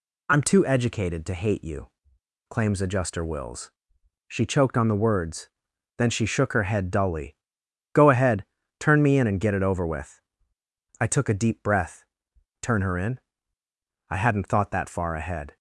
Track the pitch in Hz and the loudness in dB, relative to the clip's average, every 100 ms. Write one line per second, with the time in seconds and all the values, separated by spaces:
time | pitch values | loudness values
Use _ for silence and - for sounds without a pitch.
0 | _ _ - 143 - 196 151 135 120 - | _ _ 0 0 4 4 4 2 0 -2
1 | 90 82 78 90 104 98 78 69 65 _ | -4 -4 -6 -4 -2 -2 -4 -10 -12 _
2 | _ _ _ _ _ - 107 95 95 98 | _ _ _ _ _ -2 0 0 -2 -2
3 | 85 - 82 76 60 62 - _ _ _ | -4 -6 -6 -6 -8 -12 -18 _ _ _
4 | _ _ _ - 113 151 135 127 113 101 | _ _ _ -6 -2 2 2 2 0 2
5 | 113 101 82 - - _ _ _ _ - | 0 0 -4 -10 -18 _ _ _ _ -2
6 | 120 - 110 - 131 120 95 107 90 101 | -2 0 -2 0 0 0 0 -2 -2 0
7 | 95 80 69 _ _ _ _ _ _ - | 0 -4 -8 _ _ _ _ _ _ 4
8 | 147 123 131 101 - _ _ _ - 151 | 6 6 2 0 -4 _ _ _ 2 4
9 | 147 139 117 98 107 98 95 92 85 73 | 6 4 2 0 0 0 0 0 -2 -4
10 | 67 - _ _ _ _ _ _ _ _ | -8 -20 _ _ _ _ _ _ _ _
11 | 113 - 127 101 113 - - 101 85 - | -2 0 0 0 0 0 0 0 0 -10
12 | _ _ _ _ _ _ - 107 95 90 | _ _ _ _ _ _ -2 0 0 -2
13 | 98 131 _ _ _ _ _ _ _ _ | -4 -6 _ _ _ _ _ _ _ _
14 | _ 92 120 104 92 107 101 92 73 - | _ -2 0 0 0 -2 -2 -4 -6 -6
15 | 85 80 78 85 73 _ | -6 -6 -6 -8 -10 _